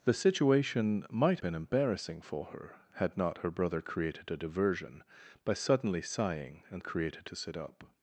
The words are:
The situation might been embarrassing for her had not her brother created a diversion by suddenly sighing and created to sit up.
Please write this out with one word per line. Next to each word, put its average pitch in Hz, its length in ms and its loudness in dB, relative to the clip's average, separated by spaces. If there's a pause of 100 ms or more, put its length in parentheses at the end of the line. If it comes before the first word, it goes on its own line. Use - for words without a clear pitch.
The 123 100 6
situation 131 960 4
might 160 300 4
been 85 160 -2
embarrassing 92 680 0
for - 260 -6
her - 320 -14 (160)
had 92 200 0
not 87 240 0
her 87 140 -2
brother 85 280 0
created - 520 -4
a 82 60 -2
diversion 80 680 -2 (420)
by 110 80 0
suddenly 101 480 2
sighing 76 720 -4
and 92 120 -10
created - 520 -4
to - 100 -12
sit - 200 -10
up. - 480 -12